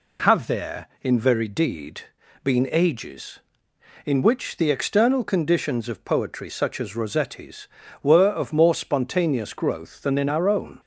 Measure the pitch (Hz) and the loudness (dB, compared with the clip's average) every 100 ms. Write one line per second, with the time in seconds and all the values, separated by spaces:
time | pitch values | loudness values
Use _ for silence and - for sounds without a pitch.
0 | _ _ 190 208 127 110 82 85 - _ | _ _ 2 2 0 -4 -4 -10 -12 _
1 | 131 123 120 113 110 101 156 80 73 92 | 0 2 4 2 -2 -2 -2 -2 -12 -14
2 | - _ _ _ - 123 135 165 175 120 | -20 _ _ _ 0 0 2 2 0 -2
3 | - 67 - - _ _ _ _ _ - | -12 -14 -18 -20 _ _ _ _ _ -14
4 | - 139 165 254 - - 156 139 - 208 | -2 2 2 0 -6 -2 0 0 0 2
5 | 240 269 - 180 151 170 - 120 113 110 | 4 2 0 -2 2 0 0 -4 -4 -8
6 | - 151 104 - 92 - 135 - 107 110 | -2 -2 -2 -8 -12 -4 -4 -4 -6 -4
7 | 110 156 139 - 71 - - - - - | -2 -2 -4 -8 -16 -18 -20 -20 -20 -4
8 | 139 165 196 208 135 156 165 156 - 139 | 4 6 6 2 -2 4 4 4 -2 -2
9 | 123 180 170 127 104 - 156 85 82 - | 0 0 0 0 -4 -4 -2 -2 -10 -6
10 | 143 139 139 151 185 208 76 76 | -2 0 0 0 0 0 -4 -16